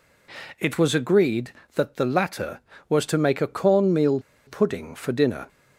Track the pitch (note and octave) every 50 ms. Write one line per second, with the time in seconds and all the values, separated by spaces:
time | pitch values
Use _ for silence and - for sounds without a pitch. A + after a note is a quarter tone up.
0 | _ _ _ _ _ - - - - - - _ - D#3 - - E3 C#3+ C3 D3+
1 | B2+ - F3+ G#3 F#3 C3+ A2 A#2 B2 - _ - - _ _ - C#3+ - _ -
2 | C3+ B2+ C3+ F3+ F#3+ - - - D#2+ D2 - - _ _ - - _ _ D3+ D3+
3 | - - - D#3 D3+ C#3+ C#3 - D3+ - - - - G3 G3 G3 G3+ F#3+ F3 D#3
4 | D3+ C#3+ C3+ C3+ - _ _ _ _ _ - - G#3+ - - - A#2 - E2 -
5 | - - B2 B2+ D3 B2+ F#2+ C2+ C2+ - _ _ _ _ _